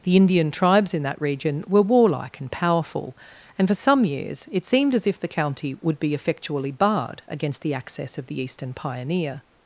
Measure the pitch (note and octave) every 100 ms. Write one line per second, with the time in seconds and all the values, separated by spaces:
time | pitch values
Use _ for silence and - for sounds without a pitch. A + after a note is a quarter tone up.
0 | F#3 F#3 F#3+ F3+ D#3 - F3+ G3 G3 E3
1 | C#3+ - D3 C#3 D#3 C#3+ - G3 G3+ B3
2 | A3 C3 B2+ - C3 - F3 E3+ D#3 -
3 | - - - - - - F#3+ G#3 - C#4
4 | G3+ C#3 - - - G3 - B3+ C#4+ B3
5 | G3+ F#3 E3+ - D3 C#3 C#3+ C3+ E3 D3+
6 | D3+ D3 - E3 - D3 C3+ C3+ G3+ G3+
7 | A#2 - - D3 D3 C3+ D#3 C3+ - -
8 | C#3 - C3 D3 B2+ - B2+ B2+ C#3+ B2
9 | B2+ F3+ D3+ C3 _ _